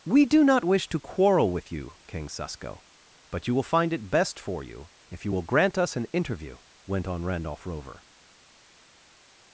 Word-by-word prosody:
"We 285 +2 +7
do 310 +1 +6
not 270 -6 +5
wish 190 +1 +2
to 160 - -2
quarrel 185 - +3
with 90 0 -7
you, 75 -5 -9
King 75 -2 -9
Susko; - - -10 0.5
but - - -7
you 120 - +1
will 135 +1 -1
find 165 0 +3
it 110 - -6
best - - +1
for - - -7
you - - -16 0.2
if - - -13
you 100 - -2
will 95 -2 -2
grant 190 - +3
us 180 -7 0
an 115 -2 -3
interview," 155 - -4 0.3
went 95 -1 -4
on 85 -1 -5
Randolph 85 -3 -6
Rover. 75 -6 -11
115 Hz, 185 wpm, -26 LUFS, -, 0.5 s, We